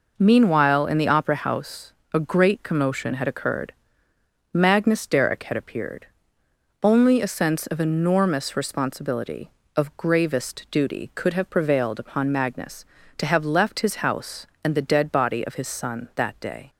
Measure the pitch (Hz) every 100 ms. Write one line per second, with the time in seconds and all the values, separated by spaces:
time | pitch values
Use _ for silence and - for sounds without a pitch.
0 | _ _ 202 240 220 156 143 143 143 156
1 | 151 151 151 147 135 120 147 - - _
2 | _ 160 151 180 185 208 - 156 135 135
3 | - 131 139 - 131 - - _ _ _
4 | _ _ _ _ _ 170 185 202 214 214
5 | - 143 127 - - 110 - 117 101 -
6 | - _ _ _ _ _ _ _ 208 226
7 | 247 254 196 - 160 160 - 156 160 160
8 | 170 185 190 139 - - 139 - 135 -
9 | 139 120 - 71 - _ _ - 147 -
10 | 165 165 165 131 - - - 151 139 -
11 | - - 180 175 - 180 151 135 117 110
12 | - 143 139 139 131 104 - - - _
13 | - - 147 165 151 160 214 - 208 -
14 | 143 - - - - _ 156 151 139 147
15 | 151 139 120 117 - - 131 - 127 117
16 | 123 - 117 - 104 58 -